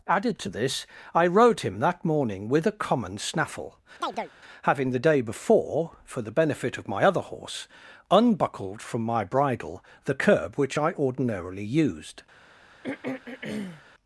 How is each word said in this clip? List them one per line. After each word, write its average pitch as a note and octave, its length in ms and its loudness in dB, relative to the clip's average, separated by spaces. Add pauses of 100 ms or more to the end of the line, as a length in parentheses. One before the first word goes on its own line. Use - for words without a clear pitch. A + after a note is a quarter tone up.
Added G3 320 0
to - 100 -8
this, G#2 380 -4 (260)
I E3+ 140 4
rode G#3+ 320 6
him G2+ 200 -4
that D#3+ 240 0
morning A2+ 460 0
with D#3 160 2
a G#3+ 60 4
common G#2+ 480 -2
snaffle, - 580 -6 (840)
having C3+ 280 2
the B2+ 100 -2
day D3+ 200 4
before, C#3 840 0
for - 180 -10
the G#2+ 80 -10
benefit C#3 480 0
of - 80 -12
my G#2 160 -2
other D#3 180 4
horse, - 460 -12 (460)
unbuckled C#3 680 2
from A#2 220 -4
my A2+ 220 0
bridle A#2 580 0 (220)
the C#3 100 -2
curb G2 400 2
which C#3 240 0
I D3+ 160 2
ordinarily A2 720 -4
used. G#2+ 560 -2 (1800)